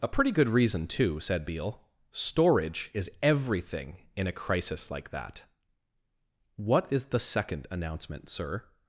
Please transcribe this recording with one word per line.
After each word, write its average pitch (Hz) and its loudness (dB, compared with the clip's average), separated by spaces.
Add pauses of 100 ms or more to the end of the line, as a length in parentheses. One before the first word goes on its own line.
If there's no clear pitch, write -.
"A 117 -2
pretty 269 2
good 151 4
reason, 110 4
too," 82 0
said 82 -2
Beale, 82 -6 (240)
"storage 117 2
is 95 -4 (100)
everything 113 0
in 95 0
a 90 -2
crisis - -2
like 73 -8
that. - -10 (1080)
What 113 2
is 135 0
the 117 0
second - -2
announcement, 80 -6
sir?" 82 -6 (180)